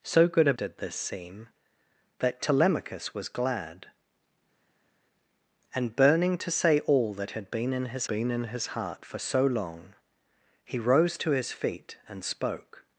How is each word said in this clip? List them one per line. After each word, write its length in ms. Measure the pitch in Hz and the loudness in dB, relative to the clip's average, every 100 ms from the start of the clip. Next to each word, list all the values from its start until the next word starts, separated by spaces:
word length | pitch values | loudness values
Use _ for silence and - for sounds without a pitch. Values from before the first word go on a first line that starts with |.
So 240 | - 165 170 | 4 4 6
good 200 | 170 147 | 6 4
a 60 | |
did 240 | 123 98 - | 2 -6 -6
this 180 | 92 - | -8 -8
seem 540 | - 95 87 98 113 _ _ _ _ _ _ _ | -8 -10 -10 -14 -18 _ _ _ _ _ _ _
that 240 | 127 - | -2 0
Telemachus 720 | - 139 180 135 - 90 - | 0 4 4 2 -4 -10 -8
was 140 | 104 95 | -8 -6
glad, 580 | - 127 117 80 87 - _ _ _ _ _ _ _ _ _ _ _ _ _ _ _ _ _ _ | -2 -2 -2 -6 -14 -20 _ _ _ _ _ _ _ _ _ _ _ _ _ _ _ _ _ _
and, 220 | 131 120 | -4 -2
burning 420 | 110 139 165 180 180 | 4 6 6 2 -2
to 140 | - | -4
say 300 | - 170 151 | 0 2 2
all 320 | - 139 110 | 4 2 2
that 180 | 101 98 | -2 -6
had 180 | 113 98 | -6 -6
been 240 | 113 123 | -4 -2
in 140 | 131 123 | -2 -4
his 200 | 127 | -6
been 260 | - 110 120 | -4 -2 0
in 160 | 120 117 | -2 -4
his 220 | 117 - | -6 -6
heart 380 | 117 95 85 | -4 -6 -8
for 140 | - 104 | -10 -10
so 260 | - 131 | -2 0
long, 500 | 135 120 87 82 90 - _ _ _ _ _ _ | 2 0 -4 -10 -16 -20 _ _ _ _ _ _
he 140 | - 123 | -8 -4
rose 400 | 113 139 175 - | 4 4 4 0
to 120 | 165 | 0
his 200 | 135 120 | 0 -2
feet 460 | - 131 87 - - - | -4 -4 -4 -14 -20 -12
and 180 | 101 | -10
spoke. 600 | - - 123 85 _ - _ | -8 -4 -4 -4 _ -20 _